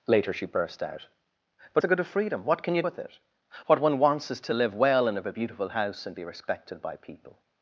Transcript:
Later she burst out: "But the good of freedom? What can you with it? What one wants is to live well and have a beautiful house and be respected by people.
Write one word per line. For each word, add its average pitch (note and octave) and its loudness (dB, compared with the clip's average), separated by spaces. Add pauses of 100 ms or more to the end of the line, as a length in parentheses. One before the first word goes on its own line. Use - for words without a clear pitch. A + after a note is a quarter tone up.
Later G#2 4
she - -6
burst F2 -4
out: D#2 -8 (640)
"But D#3 2
the F#3+ 0
good F3+ 4
of E3+ -4
freedom? F#3+ -4
What D#3+ 2
can F3 -2
you E3+ 2
with E3+ -4
it? - -12 (480)
What D3+ 6
one C#3+ 2
wants D3 4
is B2+ -6
to - -4
live A#2 2
well B2+ 4
and G#2+ 0
have G2 -4
a F#2+ -4
beautiful G#2+ -4
house G2+ -4
and F2+ -10
be F2 -8
respected E2+ -8
by D#2+ -8
people. - -20 (240)